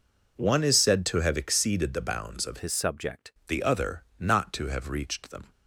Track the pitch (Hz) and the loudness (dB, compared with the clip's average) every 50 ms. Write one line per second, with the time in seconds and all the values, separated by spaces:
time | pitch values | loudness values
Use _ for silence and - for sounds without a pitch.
0 | _ _ _ _ _ _ _ - - 101 123 151 156 147 127 - - 104 98 95 | _ _ _ _ _ _ _ 0 2 4 4 4 4 4 4 6 6 6 4 4
1 | 90 - - 87 80 85 71 76 - - - - - 113 101 92 78 67 65 - | 2 0 0 2 2 2 0 0 -2 0 0 0 2 2 2 2 0 -2 -2 -4
2 | - - 57 57 53 57 55 - - 58 60 - - - - - - 87 73 - | -4 -4 -6 -6 -6 -10 -8 -6 -6 -8 -6 -8 -6 -4 -4 0 0 -2 -2 -2
3 | - 67 - _ _ - _ _ _ - 82 67 - - 135 - 55 50 - - | -6 -8 -8 _ _ -20 _ _ _ -6 -4 0 2 2 2 2 0 -4 -6 -10
4 | _ _ _ - 87 95 110 107 - - - - 78 69 67 65 65 71 69 73 | _ _ _ -6 0 2 2 2 2 -2 -8 -6 -4 -4 -4 -6 -4 -4 -4 -6
5 | 69 - - - - - - - - - _ _ _ | -4 -6 -8 -10 -10 -14 -16 -16 -16 -18 _ _ _